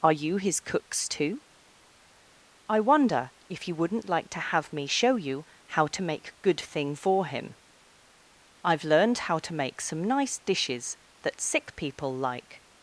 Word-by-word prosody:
Are 160 - +9
you 155 +4 0
his 195 -5 +1
cooks, - - -1
too? 155 - -2 1.3
I 215 0 +4
wonder 245 - +5 0.2
if 180 -1 -9
you 175 - -3
wouldn't 185 +7 -2
like 165 -2 0
to - - -6
have 160 -3 0
me 145 -2 -5
show 245 - +5
you 140 - -5 0.2
how 155 -1 +3
to 190 - -4
make 155 -4 -5
good 185 -3 +3
thing 145 -2 -4
for 190 +5 +2
him? - - -7 1.1
I've 165 -3 +2
learned 205 +11 +5
how 165 -2 0
to 165 - -8
make 140 -5 -3
some 165 +2 -3
nice 265 +2 +1
dishes 135 -10 -1 0.3
that - - -3
sick - - 0
people 140 -2 -5
like." 130 -2 -5
165 Hz, 165 wpm, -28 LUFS, 145-195 Hz, 1.3 s, Are